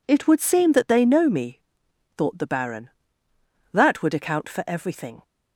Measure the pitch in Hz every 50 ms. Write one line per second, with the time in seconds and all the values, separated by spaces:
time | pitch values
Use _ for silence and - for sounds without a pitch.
0 | _ - 285 277 - - 311 294 - - - 359 359 330 285 269 - - 233 240
1 | 247 240 269 320 339 302 196 139 120 120 123 _ _ _ _ _ _ _ _ _
2 | _ _ _ - 160 - - 175 151 - 143 131 127 120 117 107 113 - _ _
3 | _ _ _ _ _ _ _ _ _ _ _ _ _ _ - 175 - 311 - -
4 | - 156 160 147 - - 156 151 - - - - 180 - 175 165 - 185 160 -
5 | - 120 113 - _ _ _ _ _ _ _